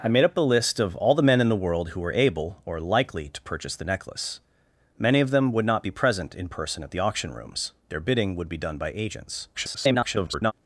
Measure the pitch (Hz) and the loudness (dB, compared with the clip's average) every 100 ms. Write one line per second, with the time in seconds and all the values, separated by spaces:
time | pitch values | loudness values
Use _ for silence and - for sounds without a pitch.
0 | 117 120 170 180 147 120 117 - 101 87 | 4 6 6 4 4 4 2 0 -2 2
1 | 110 147 139 123 117 107 92 85 85 92 | 4 6 6 6 4 2 2 0 -2 -4
2 | 87 85 131 78 80 - - 82 82 113 | -2 2 2 2 -6 -8 -8 -6 0 0
3 | 135 82 73 - - 80 69 - 80 95 | 0 -6 -10 -14 -10 -8 -8 -8 -4 -4
4 | - - - - _ _ _ _ _ _ | -6 -10 -10 -12 _ _ _ _ _ _
5 | 113 139 135 139 135 113 110 110 98 - | 2 4 4 2 2 2 2 0 -2 0
6 | 131 95 78 - 90 - 78 - 71 87 | 0 0 -6 -8 -10 -8 -8 -8 -6 -2
7 | 104 - 80 58 57 - - _ _ 78 | -2 -2 -8 -10 -12 -10 -10 _ _ -6
8 | 87 120 98 87 85 82 80 76 78 101 | -2 0 0 -4 -6 -6 -6 -6 -8 -6
9 | 110 - - - - - - - 139 123 | -8 -8 -12 -14 -12 -10 -10 -2 0 2
10 | 117 107 87 73 110 - | 0 -2 -2 -2 -2 -2